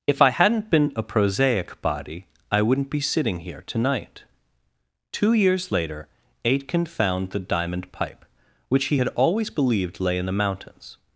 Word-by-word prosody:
If 145 -1 +2
I 130 - +8
hadn't 210 - +3
been 150 -3 +4
a 110 - -2
prosaic 105 0 +1
body, 85 +4 -4 0.3
I 105 0 +4
wouldn't 135 +5 +1
be 150 +1 -2
sitting 120 - 0
here - - -11
tonight." 125 +1 -2 0.9
Two 215 +2 +2
years 185 -4 +2
later 75 -3 -2 0.4
Aitken 140 +7 +1
found 95 - -2
the 100 - -3
diamond 90 -1 -3
pipe, - - -7 0.4
which 135 +1 +2
he 145 - +1
had 125 -1 +1
always 215 +5 +2
believed 110 - -1
lay 90 -1 0
in 90 - -4
the 95 +2 -1
mountains. 100 -1 -5
120 Hz, 160 wpm, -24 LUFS, 95-150 Hz, 0.9 s, I